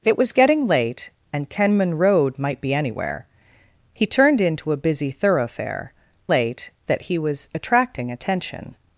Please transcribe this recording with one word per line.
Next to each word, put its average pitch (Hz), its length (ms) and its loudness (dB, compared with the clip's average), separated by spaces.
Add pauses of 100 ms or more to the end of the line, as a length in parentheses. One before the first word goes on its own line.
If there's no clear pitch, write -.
It 226 140 2
was 254 140 2
getting 277 360 4
late, 127 440 0 (200)
and 147 180 -4
Kenman 202 500 0
Road 165 400 2
might 139 200 -4
be 135 140 -2
anywhere. 92 520 -4 (680)
He 214 140 0
turned 269 340 4
into 160 300 0
a 147 60 0
busy 143 340 -2
thoroughfare, 117 800 -2 (340)
late 123 540 -2
that - 220 -2
he 175 140 -4
was 151 360 -4
attracting 165 580 -2
attention. - 640 -6 (220)